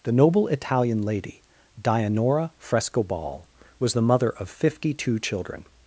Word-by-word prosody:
The 115 - -2
noble 160 - +6
Italian 125 -6 0
lady, 105 -2 -5 0.4
Dianora 115 +8 +1
Frescobalh, 100 -8 -2 0.4
was 125 -2 +1
the 120 - +1
mother 120 +1 +4
of 100 -3 -9
fifty 155 +2 -1
two 120 -4 -2
children. 100 -4 -6
120 Hz, 135 wpm, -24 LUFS, 110-135 Hz, 0.4 s, noble